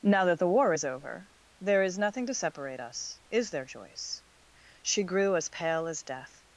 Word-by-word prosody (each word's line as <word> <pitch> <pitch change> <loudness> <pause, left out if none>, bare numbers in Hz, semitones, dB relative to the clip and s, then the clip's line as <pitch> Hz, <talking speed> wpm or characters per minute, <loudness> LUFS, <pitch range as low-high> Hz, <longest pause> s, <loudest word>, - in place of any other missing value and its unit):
Now 200 -2 +6
that 175 -3 +4
the 180 - +4
war 270 +8 +6
is 155 -2 +1
over, 135 +8 -8 0.3
there 195 0 +4
is 190 0 -1
nothing 210 +4 0
to 270 - -2
separate 140 - -4
us, 120 -1 -7
is 230 0 +1
there, 130 - -5
Joyce?" 130 - -9 0.6
She 205 - +3
grew 195 0 +2
as 160 - 0
pale 165 0 -1
as 160 -2 -5
death. 130 -1 -12
180 Hz, 190 wpm, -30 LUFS, 150-200 Hz, 0.6 s, Now